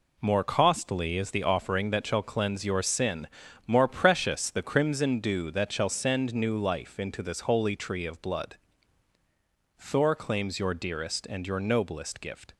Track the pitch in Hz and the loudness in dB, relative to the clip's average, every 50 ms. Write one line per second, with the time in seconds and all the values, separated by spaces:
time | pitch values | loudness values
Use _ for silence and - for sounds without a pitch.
0 | _ _ _ _ - 104 101 98 95 - - - 151 175 170 - - - 101 90 | _ _ _ _ 2 4 4 4 2 2 4 6 6 6 6 2 -4 -4 -4 -2
1 | 85 82 85 92 98 - - 101 92 80 95 92 - - 95 95 101 104 104 104 | 0 0 0 -2 -2 -2 -2 0 2 2 2 2 2 0 0 0 0 0 0 -2
2 | - - 117 107 98 - - 113 104 101 101 92 95 104 98 95 92 - - - | 0 0 0 0 0 -2 -2 0 0 0 0 -2 -2 0 0 0 0 0 0 0
3 | 131 113 87 80 78 - - - - - - - - - 110 123 131 123 - - | 0 0 -2 -4 -8 -12 -14 -20 -20 -20 -20 -14 -2 4 6 6 6 4 2 4
4 | - 185 180 - - 101 76 - - - _ 101 - - - 143 147 151 147 135 | 6 6 6 6 0 -2 -2 -2 -4 -4 _ -4 -4 2 2 2 2 2 0 0
5 | 147 135 131 113 104 110 98 92 85 80 80 98 104 - - - 107 95 - - | 0 0 0 0 0 0 0 0 -2 -2 -2 -2 -2 -2 0 -2 -2 -2 -2 -2
6 | - 131 131 131 131 123 113 117 113 113 110 107 101 95 90 71 62 - - - | -2 0 0 0 -2 -2 0 0 0 0 0 0 0 0 0 -2 -6 -10 -6 -6
7 | 98 98 - - 95 87 85 - - - 117 113 110 104 101 - - - 98 90 | -6 -6 -6 -6 -6 -6 -6 -4 0 0 2 2 2 0 -2 -4 -6 -6 -4 -4
8 | 87 82 76 - - 92 90 78 - - - _ _ _ _ _ _ _ _ _ | -4 -6 -8 -6 -6 -4 -4 -4 -4 -8 -12 _ _ _ _ _ _ _ _ _
9 | _ _ _ _ _ _ _ _ _ _ _ _ _ _ _ _ - - - 135 | _ _ _ _ _ _ _ _ _ _ _ _ _ _ _ _ -8 0 2 4
10 | 147 156 156 - - - 110 101 101 98 90 - 101 92 87 82 95 90 85 78 | 4 4 2 0 -2 -2 -2 -2 -2 -2 -4 -2 -2 -2 -2 -2 -4 -6 -4 -4
11 | 80 - - - - - 101 92 90 95 95 95 98 107 120 117 101 - 82 76 | -6 -6 -6 -8 -8 -8 -8 -6 -4 -4 -4 -2 0 0 2 0 0 -2 -6 -10
12 | - - - - - 80 57 - - - - | -8 -10 -12 -10 -12 -12 -12 -12 -16 -20 -20